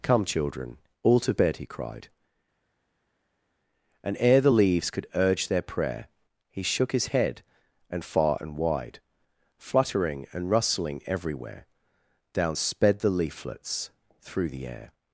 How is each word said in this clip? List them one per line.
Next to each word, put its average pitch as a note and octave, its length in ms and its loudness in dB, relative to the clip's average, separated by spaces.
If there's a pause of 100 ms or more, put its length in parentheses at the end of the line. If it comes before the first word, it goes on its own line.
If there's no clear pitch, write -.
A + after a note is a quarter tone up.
"Come, A#2 240 2
children, C2+ 540 -4 (240)
all A#2+ 160 8
to A#2 140 0
bed," E2+ 240 4
he C#2 100 -12
cried; A1+ 420 -10 (1900)
And G2 160 -4
ere B2 220 6
the C3+ 100 6
leaves G2 400 4
could - 240 -6
urge F#2 360 2
their F#2 120 0
prayer, B1 480 -4 (400)
He F#2+ 140 -8
shook - 300 -2
his - 160 -2
head, G2+ 340 0 (480)
and F2 120 -4
far D#2 380 2
and D2+ 180 -10
wide, D2 440 -4 (560)
Fluttering E2+ 760 -2
and F2+ 180 -6
rustling F2 560 0
everywhere, D2 600 -6 (640)
Down E2 240 0
sped G2+ 460 2
the G#2+ 100 2
leaflets - 800 -6 (320)
through F2+ 280 -4
the C2 180 -8
air. A1+ 260 -14 (200)